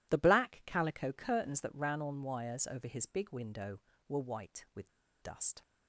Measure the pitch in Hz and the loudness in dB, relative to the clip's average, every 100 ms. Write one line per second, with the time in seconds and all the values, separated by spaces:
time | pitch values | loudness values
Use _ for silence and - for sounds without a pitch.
0 | _ 151 170 214 247 - - 180 160 - | _ 6 10 8 6 -8 -2 2 2 0
1 | 135 - - 233 185 143 - 139 147 147 | -4 -4 0 0 0 -4 -6 -2 -2 -2
2 | 147 143 135 127 117 123 - 127 120 123 | -4 -4 -4 -4 -4 -4 -6 -6 -8 -6
3 | - 185 208 127 110 107 101 98 _ _ | -4 -4 -4 -6 -6 -6 -8 -8 _ _
4 | _ 143 127 110 98 - - - - _ | _ -4 -2 -8 -8 -16 -14 -14 -14 _
5 | _ _ - - - - _ _ | _ _ -14 -8 -8 -8 _ _